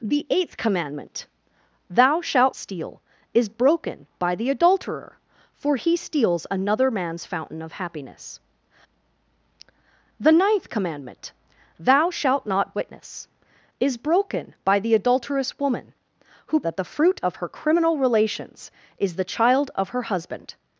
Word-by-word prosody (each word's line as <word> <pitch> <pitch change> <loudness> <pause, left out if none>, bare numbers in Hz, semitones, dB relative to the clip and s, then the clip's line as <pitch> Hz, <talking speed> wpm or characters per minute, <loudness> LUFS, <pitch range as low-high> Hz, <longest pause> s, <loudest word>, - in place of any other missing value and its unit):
The 290 +7 0
eighth 365 -2 0
commandment: 170 -10 -3 0.6
"Thou 260 - +5
shalt 260 -5 +3
steal," 180 -5 -9 0.3
is 235 -3 +3
broken 255 - +1
by 180 0 0
the 240 +7 -1
adulterer, 350 +6 +1 0.3
for 290 -2 -1
he 335 +7 +2
steals 220 - 0
another 210 +7 +1
man's 170 -5 -4
fountain 160 -3 -7
of 160 0 -10
happiness. 170 -7 -10 1.8
The 315 - +6
ninth 390 +4 +4
commandment" 155 - -6 0.5
"Thou 280 - +5
shalt 275 -6 0
not 195 -1 -1
witness," - - -8 0.5
is 260 -1 +1
broken 340 +10 -1
by 195 +1 +4
the 225 +2 +2
adulterous 255 +4 0
woman, 280 -3 -2 0.5
who 310 -1 +1
that 165 - -4
the 190 - -2
fruit 345 - +1
of - - -1
her - - -6
criminal 330 0 +1
relations 220 -5 0 0.3
is 185 -4 -1
the 185 0 -3
child 255 +5 +3
of 195 0 -1
her 250 0 -2
husband. 185 -7 -6
240 Hz, 135 wpm, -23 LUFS, 185-290 Hz, 1.8 s, The